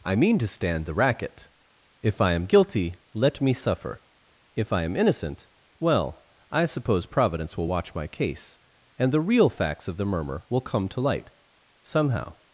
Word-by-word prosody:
I 95 - 0
mean 200 - +5
to - - -1
stand 85 -4 -2
the - - -7
racket. - - 0 0.5
If 105 -3 0
I 90 -2 +5
am 85 +1 -2
guilty 95 - +4 0.2
let 140 +7 +2
me 135 -1 +4
suffer. - - -3 0.5
If 110 0 -3
I 90 -5 +1
am 80 - -3
innocent, - - +1 0.3
well, - - +1 0.3
I 160 +3 +3
suppose 105 - 0
Providence 85 -1 0
will 85 -1 -2
watch 90 0 -3
my - - -5
case, - - -5 0.4
and 130 +1 +3
the 155 +2 +3
real 225 +6 +6
facts 75 +3 -3
of 95 - -5
the 100 - -3
murmur 80 -8 -4
will 125 +1 +2
come 100 -6 -2
to 125 - -6
light, 140 +1 -1 0.5
somehow." 145 -7 -1
100 Hz, 175 wpm, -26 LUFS, 85-135 Hz, 0.5 s, real